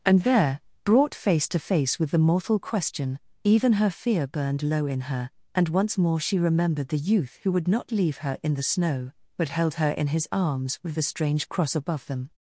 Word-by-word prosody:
And 190 -2 +6
there, 175 - +3 0.2
brought 265 +8 +5
face 165 -7 +1
to 170 - 0
face 150 -5 0
with 160 -3 -1
the - - +2
mortal 175 +7 +3
question, 145 - -3 0.2
even 225 +3 +5
her 210 0 +3
fear 190 - -1
burned 140 +1 -3
low 150 0 0
in 135 -2 -3
her, 130 -2 -5 0.2
and 180 -3 +2
once 195 +6 0
more 165 -3 +2
she 180 +5 0
remembered 165 -4 +1
the 150 - -1
youth 160 - 0
who 190 - +1
would 180 -2 -1
not 220 +7 0
leave 180 -10 0
her 140 -3 -4
in 150 -1 0
the 140 - -4
snow, 140 -8 0 0.3
but 165 -4 -1
held 165 0 -1
her 155 -3 +1
in 150 0 -2
his 155 +2 -1
arms 135 -8 -1
with 165 -4 -6
the 160 - -1
strange 150 0 -1
cross 165 -7 -1
above 155 -2 -3
them. 130 +1 -6
160 Hz, 210 wpm, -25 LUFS, 145-185 Hz, 0.3 s, And